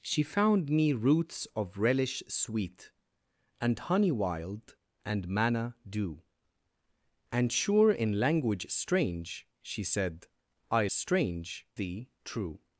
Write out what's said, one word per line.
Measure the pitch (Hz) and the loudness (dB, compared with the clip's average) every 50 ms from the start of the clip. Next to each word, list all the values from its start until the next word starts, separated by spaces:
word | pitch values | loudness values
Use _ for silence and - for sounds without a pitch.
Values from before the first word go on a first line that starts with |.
She | - - - 151 147 | -6 -2 0 0 0
found | - - 202 208 214 214 196 160 139 | 0 0 2 4 4 4 2 2 2
me | 151 156 156 151 139 | 2 4 4 4 2
roots | 113 110 131 151 165 165 - - - - - _ | 2 4 4 4 4 2 -4 -8 -12 -12 -6 _
of | 113 101 90 92 | -4 -4 -4 -2
relish | 98 107 117 131 135 131 123 - - - | 0 2 2 4 2 0 -2 -4 -8 -10
sweet, | - - - - - 107 110 95 - - - - - _ _ _ _ _ _ _ _ _ _ _ _ _ _ | -8 -6 -6 -6 -2 -2 -2 -2 -4 -6 -16 -20 -20 _ _ _ _ _ _ _ _ _ _ _ _ _ _
And | 120 120 117 | 0 0 0
honey | - - - 175 202 208 185 | -2 0 0 2 4 4 2
wild, | 139 107 98 90 85 82 82 90 101 110 _ - - _ _ _ _ _ _ | 2 2 0 0 0 -4 -4 -6 -8 -10 _ -18 -20 _ _ _ _ _ _
and | 104 107 101 90 | -4 -2 -2 -2
manna | 90 95 104 113 120 120 113 113 120 120 _ _ | -2 0 0 2 2 0 0 -2 -4 -8 _ _
dew; | 98 98 104 104 87 76 80 _ _ _ _ _ _ _ _ _ _ _ _ _ _ _ _ _ _ _ _ _ _ | -8 -4 -4 -4 -4 -6 -10 _ _ _ _ _ _ _ _ _ _ _ _ _ _ _ _ _ _ _ _ _ _
And | - 120 123 117 | 0 0 0 0
sure | - - - - 202 214 220 220 | 0 -2 0 4 4 6 6 6
in | 196 - 113 110 101 101 | 4 2 0 0 2 2
language | 117 139 165 165 135 113 104 92 - - | 2 2 2 2 2 2 0 0 -4 -8
strange | - - - - 180 190 156 95 87 85 85 - - - - _ _ _ | -8 -8 -2 0 0 0 2 0 -2 -4 -6 -8 -12 -14 -16 _ _ _
she | _ - - - 101 | _ -10 -8 -6 -4
said," | - - 104 95 90 82 82 - _ _ _ _ _ _ _ _ _ | -2 -2 -2 -2 -2 -4 -8 -18 _ _ _ _ _ _ _ _ _
I | 117 117 107 98 | 0 0 2 0
strange | - - - - 180 190 147 92 85 85 85 - - - - _ _ | -2 -4 -2 0 0 2 2 0 -2 -6 -8 -10 -12 -14 -16 _ _
thee | - 101 90 90 104 127 _ _ _ _ | -6 -6 -4 -4 -8 -10 _ _ _ _
true." | - - 117 101 82 76 - _ _ _ | -8 -6 -6 -4 -6 -8 -12 _ _ _